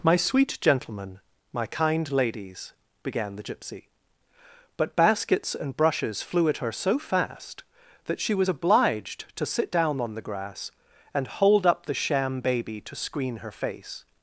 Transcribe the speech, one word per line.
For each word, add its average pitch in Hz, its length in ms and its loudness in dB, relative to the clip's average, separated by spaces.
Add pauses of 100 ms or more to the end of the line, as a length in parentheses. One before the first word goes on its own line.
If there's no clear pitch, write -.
"My 165 120 6
sweet 262 460 2
gentlemen, 101 580 0 (340)
my 117 140 -2
kind 160 440 0
ladies," 113 640 -4 (300)
began 107 320 -4
the 101 80 -10
gypsy; - 400 -12 (920)
but - 200 -2
baskets - 580 4
and 143 240 -4
brushes 147 460 2
flew 170 260 2
at 147 80 -2
her 117 140 -2
so 196 260 0
fast - 680 -4 (440)
that - 120 -2
she - 140 -2
was 190 160 2
obliged 170 800 2 (100)
to 160 100 -4
sit - 280 -2
down 156 280 2
on 113 140 -4
the 110 60 -6
grass 98 500 -8 (420)
and 139 140 -2
hold 196 400 4
up - 200 2
the 143 80 -2
sham 135 440 0
baby 120 440 -2
to - 120 -14
screen 131 440 -4
her 110 120 -10
face. - 540 -8 (180)